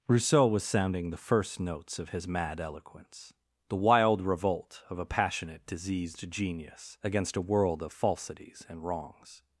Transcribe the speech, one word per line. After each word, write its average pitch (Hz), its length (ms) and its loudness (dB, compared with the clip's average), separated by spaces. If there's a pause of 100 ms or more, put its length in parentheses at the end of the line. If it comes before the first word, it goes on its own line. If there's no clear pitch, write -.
Rousseau 123 400 6
was 107 160 2
sounding 92 460 0
the 80 80 -6
first - 420 0
notes 85 400 -6
of 82 100 -10
his 85 180 -6
mad 85 320 -4
eloquence, - 760 -14 (360)
the 104 60 -2
wild 110 460 6
revolt 92 680 -2
of 87 100 -6
a 87 60 -4
passionate 82 600 -4
diseased 87 640 -6
genius 87 760 -8
against 98 340 -2
a 98 40 0
world 90 400 2
of 78 120 -10
falsities - 760 -4
and 82 160 -12
wrongs. - 600 -8 (160)